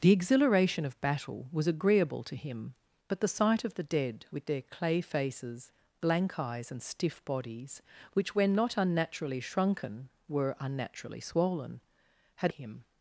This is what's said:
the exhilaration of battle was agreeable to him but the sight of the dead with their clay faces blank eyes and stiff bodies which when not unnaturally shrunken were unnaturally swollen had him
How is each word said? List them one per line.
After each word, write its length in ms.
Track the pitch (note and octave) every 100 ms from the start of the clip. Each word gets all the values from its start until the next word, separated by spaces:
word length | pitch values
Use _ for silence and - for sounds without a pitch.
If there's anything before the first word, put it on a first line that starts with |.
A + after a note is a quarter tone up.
the 100 | F3
exhilaration 720 | G3 - C4+ C#4+ G3 F#3 -
of 160 | D3 -
battle 480 | C#3 C#3+ - G#2 B2+
was 160 | D#3+ D#3
agreeable 560 | D#3 F#3+ G#3 D3+ B2
to 120 | A#2+
him 380 | C3 D3+ A#2 A2+ - _ _ _
but 120 | F#3+
the 80 | G#3+
sight 360 | - G#3+ A3+
of 120 | G#3+
the 80 | -
dead 420 | D#3 D#3+ C3 A2 -
with 140 | D3
their 160 | - C#3
clay 400 | - - E3+ E3+
faces 720 | F3 D3+ C#3 - A#2+ A#2+ - _ _ _
blank 400 | E3 E3 F#3 -
eyes 320 | B2+ A#2+ A#2
and 100 | B2+
stiff 420 | - - E3 -
bodies 560 | - C3 B2 A2+ C#3 - _ - -
which 200 | G3 F#3+
when 220 | G#3 G3
not 220 | G3 A#3+ -
unnaturally 640 | F#3 E3+ D#3+ - D3+ C3
shrunken 680 | - - F#3+ F#3+ A2+ G#2+ C3 _ -
were 260 | C#3+ C3+ -
unnaturally 580 | C3+ C3+ A#2+ - - A#2
swollen 600 | - E3 F3+ F3 B2 B2 _ _ _ _ _
had 180 | - F3+
him 380 | - A#2+ A#2 - _